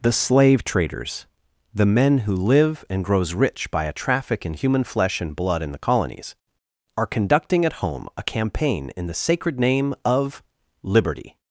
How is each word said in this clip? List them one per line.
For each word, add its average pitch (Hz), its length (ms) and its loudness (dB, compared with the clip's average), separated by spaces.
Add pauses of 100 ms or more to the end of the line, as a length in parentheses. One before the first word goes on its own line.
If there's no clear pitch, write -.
The 120 80 4
slave 135 520 4
traders! - 640 -4 (480)
The 104 100 4
men 127 340 4
who 101 160 -2
live 143 540 2
and 95 160 -2
grows 92 300 0
rich - 340 -2
by 80 160 -2
a 76 80 -6
traffic 127 540 -4
in 78 80 -4
human 131 280 0
flesh 95 380 -2
and 78 140 -6
blood 87 260 -2
in 73 120 -6
the 73 40 -10
colonies, 107 560 -2 (640)
are 110 80 0
conducting 147 600 0
at 160 80 -2
home 73 440 -6
a - 60 -8
campaign 110 760 -4
in 90 80 -6
the 85 80 -6
sacred 165 460 -2
name 135 340 0 (100)
of 139 380 0 (400)
liberty! 85 540 0 (160)